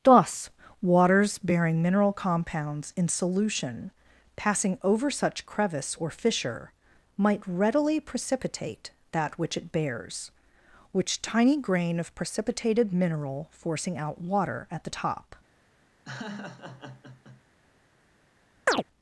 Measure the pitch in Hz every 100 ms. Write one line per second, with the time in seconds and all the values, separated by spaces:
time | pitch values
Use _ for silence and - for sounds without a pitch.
0 | 262 247 160 - - _ - - 180 175
1 | 180 196 208 - 180 175 165 165 175 196
2 | 202 196 196 170 170 160 147 147 - -
3 | 170 - 180 185 214 - 131 117 190 _
4 | _ _ _ - 208 202 202 180 190 220
5 | 285 - 165 - - - 208 151 - -
6 | 165 - 233 220 135 113 - _ _ _
7 | _ - 202 208 196 175 208 294 302 311
8 | - - - 262 - - 156 104 - _
9 | _ 165 147 - 165 170 165 165 151 117
10 | - - - _ _ _ _ - _ 190
11 | - - - 220 247 302 247 180 170 170
12 | 165 - 165 - - - 233 220 220 180
13 | 180 156 143 135 156 - 170 151 - 170
14 | 151 - 170 202 165 120 - 160 - -
15 | 151 - - - _ _ _ _ _ _
16 | - 131 214 202 208 - - - 135 -
17 | - - - - _ _ _ _ _ _
18 | _ _ _ _ _ _ - 254 - _